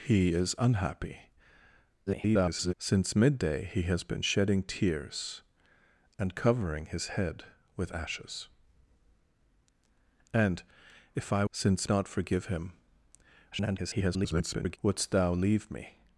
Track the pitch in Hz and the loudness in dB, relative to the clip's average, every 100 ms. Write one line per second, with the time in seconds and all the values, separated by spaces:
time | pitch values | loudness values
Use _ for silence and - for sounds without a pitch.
0 | - 104 90 85 90 - 120 107 80 - | 4 6 6 2 0 2 2 2 0 -4
1 | 82 - - _ _ _ - _ _ _ | -10 -12 -20 _ _ _ -20 _ _ _
2 | - 98 104 107 90 82 90 - - 101 | -6 -2 2 4 2 0 -4 -4 2 2
3 | 90 104 127 135 80 76 90 - 87 87 | 4 4 4 4 0 -2 -4 -2 0 -2
4 | - - - - 101 98 - - 98 76 | -2 -4 0 0 2 0 -2 -2 0 0
5 | 65 - - - _ _ _ _ _ _ | -6 -10 -10 -14 _ _ _ _ _ _
6 | _ - 95 - 120 123 90 76 80 85 | _ -4 -4 2 2 2 0 -4 -6 -6
7 | - - 90 71 - _ _ - 87 82 | -4 -2 -2 -4 -16 _ _ -8 -6 -6
8 | 80 - - - - _ _ _ _ _ | -8 -10 -10 -14 -14 _ _ _ _ _
9 | _ _ _ _ _ _ _ _ _ _ | _ _ _ _ _ _ _ _ _ _
10 | _ _ _ 113 104 87 - - - - | _ _ _ 2 2 2 -8 -20 -20 -20
11 | _ - - 101 101 - 101 92 - 101 | _ -8 -2 0 0 2 2 2 2 0
12 | 98 - 87 90 - 85 87 - _ _ | 0 -4 0 -2 -2 -6 -6 -14 _ _
13 | _ - _ - _ - 101 95 90 - | _ -20 _ -20 _ -4 -2 -2 -2 0
14 | 90 92 98 82 - - 90 - 104 95 | 0 0 0 0 -2 -4 -4 0 0 0
15 | - 98 90 90 95 107 - 58 - _ | 0 2 2 2 2 2 -2 -14 -14 _
16 | _ | _